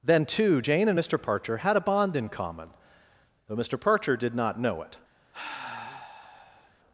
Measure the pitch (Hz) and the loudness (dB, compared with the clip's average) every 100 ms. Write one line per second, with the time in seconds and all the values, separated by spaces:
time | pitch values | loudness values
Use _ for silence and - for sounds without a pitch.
0 | 131 160 151 - 220 143 117 151 220 170 | 6 4 4 2 4 4 4 2 4 2
1 | 160 151 - 101 - 113 190 208 196 202 | 0 -2 0 -2 -2 -2 2 2 2 2
2 | 202 151 107 - 90 80 80 - _ _ | 2 0 -4 -6 -6 -6 -16 -20 _ _
3 | _ _ _ _ - 110 117 127 202 214 | _ _ _ _ -8 -6 -4 0 2 2
4 | - 123 120 120 113 101 120 82 - - | 2 0 0 0 -2 0 -2 -2 -8 -18
5 | _ _ _ - - - - - - - | _ _ _ -16 -14 -12 -12 -12 -14 -16
6 | - - - - - - _ _ _ | -18 -20 -20 -20 -20 -20 _ _ _